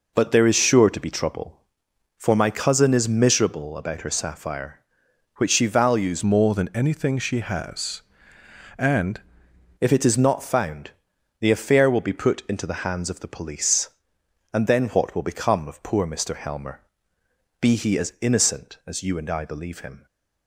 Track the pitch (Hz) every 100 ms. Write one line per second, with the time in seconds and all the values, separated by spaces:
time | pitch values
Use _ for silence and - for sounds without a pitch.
0 | _ - 113 117 113 110 - 131 104 95
1 | 82 - 80 - - _ _ _ _ _
2 | _ _ - 110 107 - - 135 139 123
3 | 113 113 123 - 104 78 73 76 78 78
4 | - - 85 73 - 71 69 - _ _
5 | _ _ _ - - - 113 117 123 117
6 | 95 87 101 104 107 101 90 113 143 151
7 | 143 135 - 123 107 87 - - - -
8 | _ _ _ - - - - - 131 135
9 | 90 113 _ _ _ _ _ _ 123 135
10 | 127 113 135 - - 127 87 76 73 _
11 | _ _ _ _ 110 107 - 139 135 120
12 | 98 95 127 - - 104 85 87 92 90
13 | 87 90 - - 80 73 - - - _
14 | _ _ _ _ _ 110 110 123 123 98
15 | - 87 80 - - 101 73 - - 107
16 | 85 76 - - - 73 67 67 _ _
17 | _ _ _ _ _ _ 120 113 110 87
18 | 87 _ 120 117 - 69 - - - 82
19 | 95 85 78 80 78 76 87 85 69 69
20 | _ _ _ _